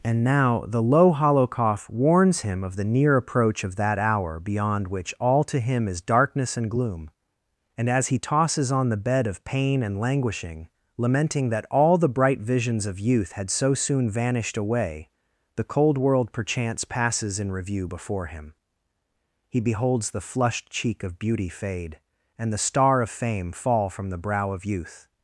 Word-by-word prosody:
And 115 0 0
now 130 -3 +3
the 115 +2 -1
low 155 +10 +7
hollow 145 -4 +4
cough 110 -4 -1
warns 170 - +4
him 95 -4 -5
of 95 0 -8
the 100 0 -4
near 135 +6 +4
approach 115 -3 +1
of 95 -3 -6
that 105 0 0
hour 100 -7 0
beyond 105 +2 -2
which 90 -2 -6
all 130 +5 +4
to 145 - -2
him 120 -2 -1
is 90 -3 -6
darkness 125 +5 +2
and 115 -3 -3
gloom; 105 -11 -4 0.7
and 115 +1 -2
as 130 +1 +2
he 130 - +1
tosses 150 -1 +1
on 130 -2 +1
the 110 - -1
bed 125 +4 0
of 90 -3 -8
pain 135 -1 0
and 100 -2 -4
languishing, 105 - -3 0.3
lamenting 135 +2 +1
that 110 -2 -3
all 160 +6 +5
the 165 - +3
bright 130 +1 +2
visions 115 -1 -1
of 95 -3 -7
youth 110 -2 0
had 95 -2 -6
so 135 +5 +2
soon 130 -3 +1
vanished 115 0 -2
away, 105 -8 -3 0.5
the 115 - -3
cold 145 +5 +2
world 130 -5 +2
perchance 115 +1 -3
passes 115 -4 -1
in 100 -2 -4
review 95 0 -6
before 90 +1 -7
him. 75 -1 -16 1.0
He 125 - 0
beholds 120 -1 0
the - - -7
flushed 120 -3 -2
cheek 115 -5 -4
of 90 -2 -8
beauty 110 -4 -2
fade, 85 -2 -8 0.4
and 115 -1 -3
the - - -3
star 135 +2 +4
of 110 - -3
fame 105 -9 -5
fall 110 -2 0
from 95 +1 -9
the 90 - -7
brow 100 +1 -2
of 90 - -10
youth. 100 -6 -8
115 Hz, 180 wpm, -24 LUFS, 100-130 Hz, 1.0 s, low